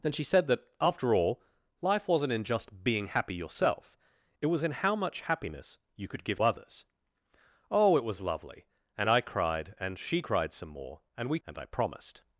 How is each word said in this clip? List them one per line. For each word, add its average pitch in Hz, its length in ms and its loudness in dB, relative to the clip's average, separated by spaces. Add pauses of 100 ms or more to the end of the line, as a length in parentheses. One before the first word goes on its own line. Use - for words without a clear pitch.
And 151 120 0
she 156 80 -4
said 175 240 4
that, 123 180 2 (140)
after 151 340 2
all, 95 280 4 (400)
life 202 260 0
wasn't 143 260 2
in 110 100 -2
just 104 400 -4
being 104 240 0
happy 107 280 -2
yourself. 87 640 -2 (440)
It 147 60 0
was 160 160 0
in 160 80 -2
how 196 240 0
much 196 260 -4
happiness 78 560 -6 (180)
you 98 120 -8
could - 160 -10
give 101 180 -2
others. - 420 -2 (880)
Oh, 202 260 6
it 123 80 2
was 101 160 -4
lovely! 85 460 -6 (300)
And 107 140 2
I 120 100 6
cried, 82 580 -2
and 95 200 -6
she 170 240 -2
cried 87 320 0
some - 180 -10
more, 69 300 -12 (160)
and 120 120 -6
we 156 180 -2
and 78 120 -12
I 73 60 -10
promised. - 580 -6 (180)